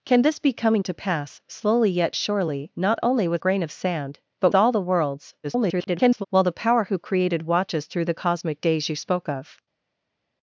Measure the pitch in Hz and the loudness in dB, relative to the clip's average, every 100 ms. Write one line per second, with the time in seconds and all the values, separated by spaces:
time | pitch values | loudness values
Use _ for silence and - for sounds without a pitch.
0 | - 247 277 302 277 233 226 220 190 170 | 4 4 4 2 -2 0 0 0 -2 -6
1 | 196 160 143 - _ - 202 233 220 175 | -4 -4 -4 -14 _ -4 0 2 2 2
2 | 170 - - 208 165 139 147 - 190 226 | 0 -2 -2 -2 0 -4 -6 -2 0 0
3 | 240 262 175 170 185 196 160 - 180 165 | 0 0 0 0 0 0 -2 -4 -4 -2
4 | 139 143 _ _ 180 190 226 233 180 180 | -6 -10 _ _ 2 4 4 2 0 0
5 | 147 139 - _ 147 247 202 180 190 180 | 0 -4 -12 _ -4 0 0 0 -2 2
6 | 247 247 202 190 180 - 226 240 202 190 | 2 2 2 2 2 0 0 0 0 -4
7 | - 185 180 165 156 170 190 160 - 175 | -2 0 0 -2 0 -2 0 -6 -4 -4
8 | 170 160 180 175 165 151 165 160 151 151 | -2 -2 -2 -2 -4 -2 0 0 -2 -6
9 | - 180 - 135 139 - _ _ _ _ | -4 -4 -4 -8 -10 -20 _ _ _ _
10 | _ _ _ _ _ | _ _ _ _ _